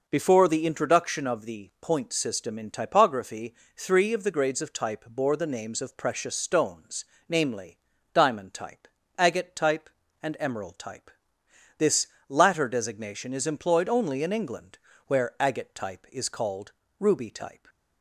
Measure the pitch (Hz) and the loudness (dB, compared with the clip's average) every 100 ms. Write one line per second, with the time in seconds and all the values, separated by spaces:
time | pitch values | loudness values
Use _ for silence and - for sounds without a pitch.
0 | _ 143 - 185 180 160 160 151 147 170 | _ 0 6 8 8 4 0 -2 4 4
1 | - - 131 117 110 110 95 _ - 156 | 4 -6 -4 -6 -8 -12 -14 _ -2 -2
2 | 117 - 123 - 120 110 107 - 110 196 | -2 -4 -4 -4 -6 -8 -10 -8 0 4
3 | 214 127 104 110 117 _ _ - - 185 | 4 2 -6 -10 -12 _ _ -16 2 2
4 | 208 226 196 151 135 131 156 - 113 107 | 2 0 -2 0 0 -2 -8 -6 -6 -6
5 | 117 117 135 147 165 123 110 113 131 - | -10 -2 0 0 -2 -4 -6 -8 -10 -4
6 | 127 - 127 - - 175 113 82 _ - | -4 -4 -6 -6 0 2 0 -4 _ -14
7 | - _ _ 165 147 104 87 _ _ _ | -14 _ _ 0 0 -4 -12 _ _ _
8 | _ 175 143 107 95 - 82 - _ _ | _ 4 4 2 -10 -12 -14 -14 _ _
9 | _ - 175 175 175 - 156 156 - _ | _ 2 2 2 -8 0 0 0 -6 _
10 | _ _ 160 151 143 113 92 - 101 92 | _ _ -8 -4 -6 -4 -10 -12 -14 -14
11 | - _ _ _ _ _ _ _ 156 - | -20 _ _ _ _ _ _ _ 2 2
12 | - _ _ 139 185 160 131 123 110 104 | -2 _ _ 4 4 4 -2 -2 -4 -8
13 | 107 101 127 135 143 147 175 170 185 240 | -12 -10 -8 -6 -4 -4 2 2 2 0
14 | 190 135 165 220 160 95 87 - _ _ | 0 -2 -2 -4 -6 -10 -14 -20 _ _
15 | _ 135 120 _ 139 123 - - 98 92 | _ 0 0 _ -2 -2 -10 -8 -8 -8
16 | _ 131 113 - 110 95 104 _ _ _ | _ -8 -8 -4 -4 -4 -12 _ _ _
17 | 208 147 110 - - - _ _ _ _ | 0 0 -4 -10 -14 -14 _ _ _ _